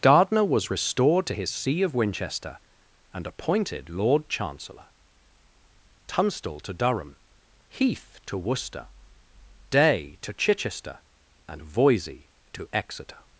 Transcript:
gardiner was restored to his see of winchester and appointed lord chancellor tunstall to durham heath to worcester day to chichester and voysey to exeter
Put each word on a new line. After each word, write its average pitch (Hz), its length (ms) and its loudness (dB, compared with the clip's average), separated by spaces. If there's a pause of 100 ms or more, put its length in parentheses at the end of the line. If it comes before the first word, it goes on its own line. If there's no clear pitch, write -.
gardiner 185 420 6
was 147 280 0
restored 147 560 2
to - 80 -4
his 98 180 -4
see 165 320 -2
of 156 120 -2
winchester 98 640 -2 (540)
and 87 140 -8
appointed 85 640 -2
lord 117 380 2
chancellor - 580 -8 (1200)
tunstall - 540 -2
to - 120 -10
durham 87 440 -2 (520)
heath - 580 -4
to 98 120 -6
worcester 95 480 -6 (840)
day 120 520 4
to 104 100 -10
chichester - 680 -2 (500)
and 76 140 -14
voysey 82 680 2 (260)
to - 220 -10
exeter - 420 -6 (240)